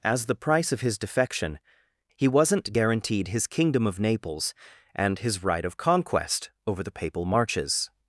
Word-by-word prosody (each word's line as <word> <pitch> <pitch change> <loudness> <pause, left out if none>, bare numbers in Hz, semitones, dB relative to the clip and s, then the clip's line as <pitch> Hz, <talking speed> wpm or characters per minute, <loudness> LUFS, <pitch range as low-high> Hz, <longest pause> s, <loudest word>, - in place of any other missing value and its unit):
As 125 -2 +1
the - - 0
price 160 +2 +2
of - - -2
his 120 -5 0
defection, 90 - -2 0.6
he 135 - +4
wasn't 150 - +3
guaranteed 110 -4 +1
his 115 +4 0
Kingdom 150 -8 +2
of 100 -1 -2
Naples, 105 -8 -1 0.4
and 100 -1 +1
his 110 -6 -2
right 85 -2 0
of 90 - -7
conquest 175 +1 +1 0.2
over - - -2
the - - -9
Papal 85 - -6
Marches. 115 +4 +1
110 Hz, 165 wpm, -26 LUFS, 95-130 Hz, 0.6 s, he